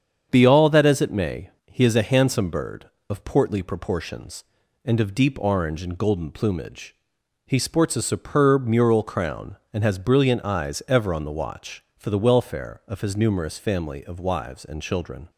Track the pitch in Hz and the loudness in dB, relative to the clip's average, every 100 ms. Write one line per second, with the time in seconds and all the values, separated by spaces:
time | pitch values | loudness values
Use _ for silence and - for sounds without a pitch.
0 | _ _ _ 127 123 143 156 151 147 139 | _ _ _ 6 8 8 6 6 4 2
1 | 156 101 80 62 - _ _ - 123 113 | 0 -2 -4 -6 -12 _ _ 2 4 4
2 | 104 131 135 - 92 78 58 52 - _ | 2 2 2 0 -2 -4 -8 -12 -18 _
3 | _ - - 143 120 101 90 92 - 87 | _ -12 0 2 2 -2 -4 -8 -4 -4
4 | - 60 - - _ _ _ _ 135 113 | -4 -12 -14 -18 _ _ _ _ -2 0
5 | 104 98 139 - 101 98 80 80 90 87 | 0 2 0 0 -2 0 -2 -6 -8 -2
6 | 98 95 78 - 110 85 62 - - _ | -2 -2 -4 -4 -2 -2 -8 -14 -20 _
7 | _ _ _ _ _ 131 - 160 165 - | _ _ _ _ _ -2 0 0 0 0
8 | - 101 - 147 139 139 120 117 120 113 | -4 -6 -2 2 4 4 2 2 4 4
9 | - - 82 57 55 - _ 113 107 95 | 0 -4 -4 -6 -12 -18 _ -2 -2 -2
10 | 95 135 135 117 101 95 71 71 - 131 | 2 4 4 0 -2 -4 -4 -8 0 0
11 | 104 80 76 76 64 - - - _ _ | 0 -4 -4 -6 -6 -8 -16 -20 _ _
12 | - 101 117 123 - 69 60 - - 101 | -4 0 4 4 2 -10 -10 -16 -12 -8
13 | 104 101 113 95 78 - - 92 78 69 | -6 0 0 2 -4 -6 -4 -2 -4 -10
14 | - 87 90 87 60 64 - 76 - 92 | -12 -6 -4 -4 -6 -14 -12 -12 -4 -6
15 | 80 65 78 | -6 -14 -16